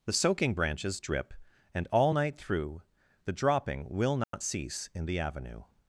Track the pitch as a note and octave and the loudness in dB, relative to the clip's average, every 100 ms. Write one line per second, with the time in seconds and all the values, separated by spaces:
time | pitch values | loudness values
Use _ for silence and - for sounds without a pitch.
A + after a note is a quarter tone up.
0 | - - E3+ F#3+ C#3+ F2+ E2 D2+ G2 F2+ | -2 2 4 4 2 4 2 2 -4 -4
1 | - C#2+ - - - _ _ F2+ F2+ A2+ | -2 -2 -2 -12 -16 _ _ -4 2 4
2 | C#3+ D#3 D3 D3 - F2+ D2 D#2+ - _ | 4 4 0 -4 -2 0 0 -8 -16 _
3 | _ _ - F2 C#3 C#3+ - C2+ C2 F#2 | _ _ -6 0 2 2 0 -6 -4 0
4 | B2 C#3 A2+ - - G2 C2 - - F2+ | 2 2 -2 -4 -6 -4 -6 -8 -8 -6
5 | D#2+ F2 D#2 C#2+ B1 A1+ - _ | -2 -2 -2 -4 -10 -12 -16 _